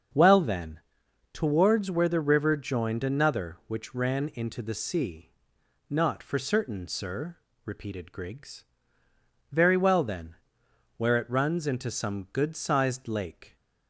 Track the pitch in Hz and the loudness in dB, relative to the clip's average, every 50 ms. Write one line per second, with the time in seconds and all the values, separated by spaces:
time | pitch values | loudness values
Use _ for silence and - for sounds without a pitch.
0 | _ _ - 135 165 185 196 196 170 120 98 87 82 80 78 - _ _ _ _ | _ _ 4 6 8 8 8 6 4 0 -2 -2 -4 -8 -12 -14 _ _ _ _
1 | _ _ _ _ _ _ - - 160 151 147 160 185 208 220 220 196 185 175 170 | _ _ _ _ _ _ -6 -2 -2 2 4 4 6 6 4 2 0 -2 0 0
2 | 175 170 165 165 151 143 147 151 143 156 151 147 135 - 135 120 113 113 113 117 | 2 2 2 0 4 4 4 4 4 2 0 0 -2 -2 -2 0 0 0 0 -2
3 | 139 131 139 143 151 156 135 110 90 82 87 - _ - 113 110 - - - 123 | -2 -2 0 2 2 2 2 0 -6 -6 -10 -16 _ -6 -6 -6 -6 -8 -6 -2
4 | 127 127 131 135 143 151 - 120 117 113 - - 110 107 110 - - - - 170 | -2 -2 0 -2 -4 -6 -6 -6 -6 -6 -6 -6 -6 -6 -6 -6 -6 -4 -2 -2
5 | 139 92 80 80 - _ _ _ _ _ _ _ _ _ _ _ _ _ 143 156 | -2 -4 -6 -12 -20 _ _ _ _ _ _ _ _ _ _ _ _ _ -2 0
6 | 165 147 - - - - - 135 131 - - 220 214 - 107 95 90 85 - - | 0 0 -2 -4 -8 -4 -4 -4 -2 0 -2 -2 -2 -2 -6 -8 -8 -8 -8 -8
7 | 104 90 90 110 151 175 170 _ _ _ _ _ _ - 98 - - 101 90 92 | -6 -6 -6 -6 -6 -8 -10 _ _ _ _ _ _ -12 -10 -8 -10 -10 -10 -10
8 | 82 82 - - 90 90 110 139 - - - - _ _ _ _ _ _ _ _ | -12 -12 -10 -10 -8 -8 -10 -12 -16 -20 -20 -20 _ _ _ _ _ _ _ _
9 | _ _ _ _ _ _ _ _ _ _ 135 156 170 180 185 185 185 190 190 180 | _ _ _ _ _ _ _ _ _ _ 2 4 4 4 4 4 4 4 4 4
10 | 147 110 95 85 82 82 80 _ _ _ _ _ _ _ _ _ _ _ _ - | 2 0 -4 -6 -8 -12 -16 _ _ _ _ _ _ _ _ _ _ _ _ -2
11 | 113 117 120 120 117 - 120 131 139 151 170 175 147 147 127 123 - 120 - - | 2 2 2 2 0 0 -2 0 0 0 -2 -2 -2 -2 -4 -2 -4 -6 -6 -4
12 | - 107 101 101 92 - - 135 143 156 160 - - - 151 139 135 131 127 131 | -4 -4 -4 -6 -8 -6 -2 -2 -2 -2 -2 -10 -2 0 2 2 2 0 -2 -4
13 | _ 113 107 107 95 82 - _ - - _ _ _ _ _ _ _ | _ -4 -4 -4 -4 -4 -10 _ -20 -20 _ _ _ _ _ _ _